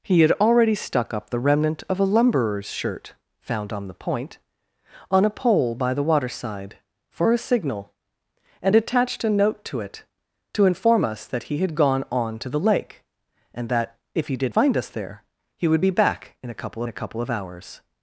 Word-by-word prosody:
He 180 -4 +4
had 155 - +7
already 225 +1 +5
stuck 120 - -2
up 105 - -5
the 120 - -2
remnant 150 +4 +2
of 190 0 -2
a 195 - +4
lumberer's 135 - +2
shirt, - - -5 0.3
found 105 -3 -5
on 100 -2 -6
the 95 - -11
point, 90 - -6 0.7
on 190 +1 +5
a - - +3
pole 210 - +1
by 125 +1 -1
the 145 +2 -1
waterside, 120 -10 -2 0.3
for 170 - +1
a 235 - +4
signal, 145 - -2 0.7
and 195 +3 +3
attached 245 +3 +2
a 220 - +2
note 210 0 +2
to 130 - -5
it, 100 -2 -9 0.5
to 205 - +4
inform 225 +5 +4
us 110 -1 -6
that 120 -2 -5
he 145 - -4
had 185 -4 -1
gone 135 -4 +3
on 115 -3 -2
to 130 - -7
the 150 - -1
lake, 210 +4 0 0.5
and 120 0 -6
that 115 -1 -1 0.2
if 160 - -1
he 135 -4 -2
did 130 -1 -2
find 285 -2 +3
us - - -2
there, - - -9 0.3
he 170 - 0
would 160 0 +3
be 190 +3 +3
back 180 - 0
in 125 - -8
a 120 - -9
couple 115 - -7
a 120 - -9
couple 115 - -6
of 120 +2 -4
hours. 95 -6 -7
145 Hz, 200 wpm, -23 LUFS, -, 0.7 s, had